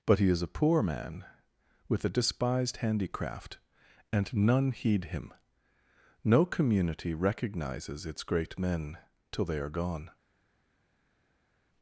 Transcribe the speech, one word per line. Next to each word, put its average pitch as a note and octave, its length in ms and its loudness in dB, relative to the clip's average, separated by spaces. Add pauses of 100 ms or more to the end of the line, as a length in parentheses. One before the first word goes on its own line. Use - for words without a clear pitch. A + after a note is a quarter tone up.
But G2 140 6
he G2 100 6
is F2 120 4
a E2+ 60 -2
poor D3+ 360 2
man, D#2 420 -4 (640)
with A2 160 0
a G2+ 40 2
despised B2 680 0
handicraft, G2+ 800 -4 (560)
and G2+ 200 0
none B2 380 4
heed G#2 340 0
him. D2+ 280 -8 (920)
No B2 220 6
community F#2+ 680 0
recognizes D#2+ 920 -4
its D#2 180 -8
great - 360 -2
men E2+ 380 -2 (340)
till G#2 140 -2
they E2 120 -4
are C#2+ 120 -4
gone." E2 420 -6 (1700)